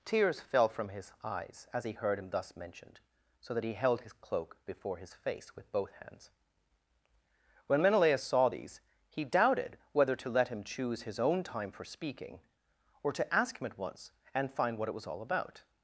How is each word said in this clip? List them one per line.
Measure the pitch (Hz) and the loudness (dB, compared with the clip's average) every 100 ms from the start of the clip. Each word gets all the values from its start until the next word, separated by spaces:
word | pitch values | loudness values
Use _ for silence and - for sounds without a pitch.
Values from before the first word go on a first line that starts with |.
Tears | - 220 196 156 | 0 2 2 0
fell | - 131 113 | 0 4 4
from | - 104 | 2 -6
his | 98 - - | -6 -12 -10
eyes | 110 95 - - - | -6 -6 -6 -14 -6
as | 120 | -4
he | 117 | -4
heard | 104 107 98 | -2 0 0
him | 95 | -2
thus | 95 95 | -4 -4
mentioned, | - 87 - - - _ _ _ _ | -12 -12 -14 -20 -20 _ _ _ _
so | - | -4
that | 113 | -2
he | 110 | -2
held | 101 127 117 | 2 2 2
his | 104 | -2
cloak | - - 92 82 - | -20 -4 -4 -4 -12
before | - 92 101 87 | -12 -8 -8 -8
his | 92 | -10
face | - 135 85 - | -8 -8 -6 -12
with | - - | -18 -4
both | 101 95 - | -4 -4 -10
hands. | - - - _ _ _ _ _ _ _ _ _ _ _ _ _ - | -18 -18 -20 _ _ _ _ _ _ _ _ _ _ _ _ _ 0
When | 143 | 4
Menelaus | 185 208 165 135 | 6 6 6 4
saw | - 131 127 | 2 4 4
these | 80 - - _ _ _ | 2 -12 -18 _ _ _
he | - | -8
doubted | 139 175 233 262 - - _ | 0 4 4 4 -2 -10 _
whether | 147 131 127 | 4 4 4
to | 131 | 2
let | 120 123 | 2 2
him | 113 | -2
choose | 104 - 127 117 | -8 -6 -4 -4
his | - 101 | -6 0
own | 123 180 | 0 0
time | 180 117 101 | -2 -6 -8
for | - | -8
speaking, | - - 156 - - - _ _ _ _ _ _ | -16 -10 -10 -8 -12 -14 _ _ _ _ _ _
or | 143 | -4
to | 143 - | -2 0
ask | 196 240 - | 2 0 -4
him | 117 | -8
at | 98 | -6
once | 92 - - _ _ | -8 -8 -20 _ _
and | 131 135 | -4 -2
find | - 120 110 | 0 -2 0
what | 107 | -4
it | |
was | 104 104 | -4 -8
all | 85 | -10
about. | 113 180 - - _ _ | -4 -4 -4 -12 _ _